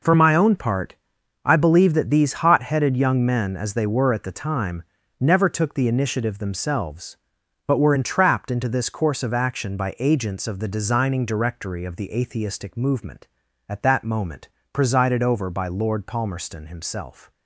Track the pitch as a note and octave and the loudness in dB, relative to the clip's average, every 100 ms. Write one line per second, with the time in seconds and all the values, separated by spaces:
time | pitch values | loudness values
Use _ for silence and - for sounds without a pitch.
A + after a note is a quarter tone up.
0 | - D#3+ D#3+ D#3 G#3+ G3 A#2+ F#2+ - - | 4 6 6 6 4 2 0 -2 -4 -12
1 | _ _ _ _ - D#3 E3 E3+ F#3 D#3 | _ _ _ _ 2 4 6 6 6 2
2 | G#2 D3+ D3 - E3 E3 A#2+ D3+ D3 B2+ | 2 2 2 2 2 2 2 0 2 2
3 | C3 C3 B2 B2 G2 F#2 G2+ G#2+ G#2+ A#2 | 2 2 2 0 -2 -4 -4 -2 0 2
4 | C3+ A2 F#2+ - D3+ D3 F#2+ E2+ - _ | 2 0 -4 -8 -6 -4 -4 -6 -10 _
5 | _ _ C3+ F3+ F#3 - E3 - B2 A#2+ | _ _ 2 4 2 0 -2 0 0 0
6 | C#3 C3+ A2+ G2 G2+ F#2+ D3+ C#3 E2 D#2 | -2 -2 -4 -4 -6 -4 -4 -4 -4 -10
7 | - - _ _ _ _ - C3+ D3 C#3 | -18 -20 _ _ _ _ -2 2 4 2
8 | B2 - F#3 A2+ - B2 A#2+ B2 - - | 0 2 2 2 -2 -4 -2 -2 -4 -2
9 | D#3 C#3 A#2 A#2+ B2+ - - G2 G2 - | -2 0 -2 0 -2 -4 -6 -4 -4 -2
10 | C3+ D3+ A2 F#2+ - F#2+ G#2 G#2+ G#2 A#2+ | 0 2 0 -4 -6 -4 -4 -4 0 0
11 | C3+ C3 A2+ G#2+ A#2 - G2 F2 F2+ F2 | 2 0 -2 0 -2 -4 -8 -6 -6 -6
12 | G2 A2+ B2 A2+ G#2 - G2 - C3+ C3 | -6 -4 -4 -4 -6 -6 -10 -4 -2 -2
13 | D#2+ A#1 - _ _ _ - G2+ C3 C3+ | -6 -14 -20 _ _ _ -12 -2 0 0
14 | A2 A2 F#2 D2 - _ _ - C3 B2+ | 0 -4 -4 -8 -18 _ _ -2 2 2
15 | B2+ B2 B2 A#2 F#2 F#2 F#2 F#2 A2 G#2+ | 2 2 0 0 -2 -4 -4 -2 -2 -2
16 | - A#2+ A2 E2+ - D#2+ D2+ E2+ - G#2+ | -4 -6 -4 -6 -10 -12 -14 -12 -10 -10
17 | C#2 - - _ | -10 -16 -20 _